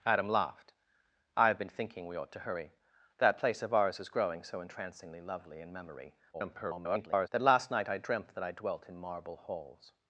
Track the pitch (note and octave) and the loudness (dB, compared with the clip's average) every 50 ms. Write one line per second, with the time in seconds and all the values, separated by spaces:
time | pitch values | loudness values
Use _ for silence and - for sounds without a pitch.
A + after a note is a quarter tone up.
0 | _ A2+ A2 G2+ G2 G#2 G#2+ G#2+ F#2 C#2+ - - - - _ _ _ _ _ _ | _ 4 4 4 4 2 2 2 2 2 -4 -14 -20 -20 _ _ _ _ _ _
1 | _ _ _ _ _ _ _ - A2+ A2 G#2 - G2+ F#2+ - - A#2 A2 - - | _ _ _ _ _ _ _ 6 6 6 6 4 -2 -6 -2 -4 -6 -4 -6 -10
2 | F2 F2 F2 E2 C#2 - - - - A#2+ F#2 E2+ D#2 D#2 _ _ _ _ _ _ | -8 -6 -6 -6 -6 -6 -10 -10 -6 -4 -4 -6 -6 -10 _ _ _ _ _ _
3 | _ _ _ - B2+ G#2+ G2+ - - B2 G#2+ - A#2 G#2 A#2 G#2+ G2+ F#2+ F#2 - | _ _ _ 4 4 4 6 6 0 0 0 0 -2 2 4 6 6 4 2 -2
4 | F#2+ - - - - F2 E2 E2+ - - - F#2 F2 F2+ - - F#2+ F#2 F2 - | -10 -4 0 0 0 0 0 -4 -8 -8 -8 -8 -8 -8 -8 -8 -8 -8 -10 -12
5 | - E2+ D#2+ E2+ F2 F#2 F#2+ F2 F2 D#2+ D2+ D#2+ E2+ E2+ F2+ F#2 F2 E2 D2 B1+ | -14 -14 -14 -12 -8 -8 -8 -8 -8 -12 -14 -14 -12 -12 -12 -12 -12 -12 -12 -14
6 | C2+ D2 _ _ _ _ - D#2+ G2 F2+ - - - F2+ E2+ F2+ E2+ E2+ F#2+ G#2+ | -14 -16 _ _ _ _ -8 -8 -8 -8 -8 -6 -6 -4 -4 -4 -2 0 0 0
7 | G#2 - - G2 F#2 - - A#2 B2 C3+ B2+ B2+ - - B2 A2 G2+ - G2 G2 | 0 2 2 2 2 2 0 4 6 6 6 6 4 0 -2 -2 0 0 -4 -4
8 | - - B2 G#2 F#2 - - G2 F#2 F2+ F2 - G#2 G2+ F2 D#2+ - - F2+ F2 | -2 -2 -2 -2 -2 -8 -8 -6 -6 -6 -6 -2 -2 -2 -2 -2 -8 -14 -14 -10
9 | F2+ F2+ F2 E2+ E2 F2 E2 - - - F#2+ E2 D2 C2 B1 _ - - _ _ | -10 -8 -8 -8 -8 -10 -12 -12 -6 -6 -6 -6 -6 -12 -18 _ -20 -20 _ _
10 | _ | _